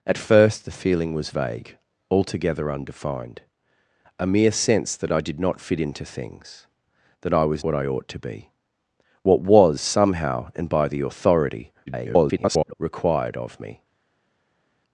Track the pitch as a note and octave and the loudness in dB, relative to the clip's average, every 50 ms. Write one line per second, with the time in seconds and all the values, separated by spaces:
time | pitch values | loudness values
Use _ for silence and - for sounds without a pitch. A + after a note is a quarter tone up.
0 | _ - - - - - A2+ G#2+ G#2+ A2 G#2+ - - - - - - F#2+ F2+ E2 | _ -4 -4 -4 2 4 6 6 6 6 4 -4 -12 -16 -16 -4 -2 0 0 0
1 | E2 E2 D#2+ D#2 D2 - - D2 C2+ A#1+ A#1 A#1+ A1+ - - _ _ _ _ _ | -2 -4 -4 -6 -8 -6 -6 -4 -4 -4 -6 -10 -12 -18 -20 _ _ _ _ _
2 | _ _ F#2 G2 F#2 - - F2 F2+ E2+ D#2 D#2 D2+ D2+ D2 C#2 C#2 - C#2+ - | _ _ 0 0 0 -2 -4 -4 -2 -4 -2 -2 -4 -4 -6 -6 -8 -12 -14 -10
3 | - D2+ C#2 B1+ A#1+ A#1+ A1 - _ _ _ _ _ _ _ _ _ _ _ _ | -8 -6 -6 -6 -10 -14 -16 -20 _ _ _ _ _ _ _ _ _ _ _ _
4 | _ - _ - F2+ F#2+ F#2+ G#2 A2 A2 G#2 - - - A2+ F#2+ B1+ - - - | _ -20 _ -6 -2 0 2 4 4 4 2 2 2 2 2 2 0 -4 -8 -8
5 | - D2+ D#2+ D#2 D2 D#2+ D2 D2+ F#2 F#2 - - - - F#2 D#2 D#2+ D2 C#2 - | -4 -2 -2 -2 -2 -4 -6 -4 -4 -4 -4 -6 -6 -6 -4 -4 -4 -6 -6 -10
6 | D2 - - - B1 G1+ G1+ - - - - - _ _ _ _ _ _ _ _ | -14 -12 -12 -12 -12 -12 -14 -20 -20 -20 -20 -20 _ _ _ _ _ _ _ _
7 | _ _ _ _ - E2+ E2 D#2+ D#2 D#2 D#2 D2+ D#2+ D#2+ D2+ C#2+ C#2 C#2 C2+ B1 | _ _ _ _ -4 0 0 2 2 0 -2 -2 -4 -4 -4 -2 -2 -4 -6 -6
8 | - - - - - B1 G#1+ G#1 B1 _ _ _ _ _ _ _ _ _ _ _ | -8 -12 -16 -12 -12 -12 -12 -14 -16 _ _ _ _ _ _ _ _ _ _ _
9 | _ _ _ _ _ F#2+ F#2 B1+ F2 F#2+ G#2 G#2+ F#2+ E2 D2 C2+ - - - G#2 | _ _ _ _ _ 4 4 6 6 8 8 10 8 8 4 0 -6 -2 2 2
10 | G2+ G2+ F#2 E2 D#2+ C#2 B1+ A#1+ - - _ - F2 D2+ D#2 D#2 D2 C#2+ C#2+ C#2+ | 2 2 2 -2 -4 -4 -4 -6 -8 -8 _ -8 -4 -2 0 0 0 0 -2 -4
11 | C#2 B1+ - - - G2 F2 E2 D2 C2 A#1 A1+ B1 - _ _ _ - C2 A#1+ | -6 -6 -8 -2 2 2 4 4 2 -2 -4 -10 -14 -18 _ _ _ -12 -10 -10
12 | B1 B1 B1+ F2 D#2 C#2 G2 - - - - D#2+ D2+ - - _ D#2+ D#2+ - - | -8 2 2 2 4 4 0 -2 -2 0 0 0 -2 -2 -6 _ -8 -8 -6 -2
13 | - F2 D#2+ C#2+ B1 A#1 - B1 A#1+ A1+ - _ A1 G#1+ A1+ _ _ _ _ _ | -2 0 0 0 -2 -4 -8 -8 -10 -12 -12 _ -16 -16 -16 _ _ _ _ _
14 | _ _ _ _ _ _ _ _ _ _ _ _ _ _ _ _ _ _ | _ _ _ _ _ _ _ _ _ _ _ _ _ _ _ _ _ _